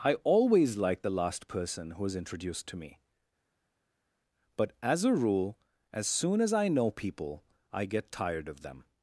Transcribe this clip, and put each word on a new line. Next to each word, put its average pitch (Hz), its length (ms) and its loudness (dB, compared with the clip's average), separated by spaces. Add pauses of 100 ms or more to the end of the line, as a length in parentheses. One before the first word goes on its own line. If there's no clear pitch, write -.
I 143 200 2
always 180 540 6
like 92 260 0
the 104 80 -2
last 87 400 -2
person 87 420 -6
who 98 140 -6
is 95 100 -2
introduced 87 520 -6
to 92 100 -12
me; 76 240 -14 (1600)
but, - 240 0
as 156 240 0
a 254 80 4
rule, 104 460 2 (340)
as 107 140 -4
soon 196 340 0
as 220 100 2
I 208 180 2
know 127 200 4
people 78 540 -6 (280)
I 98 140 -2
get 104 260 -4
tired 82 380 -4
of 69 120 -14
them. 65 240 -14 (180)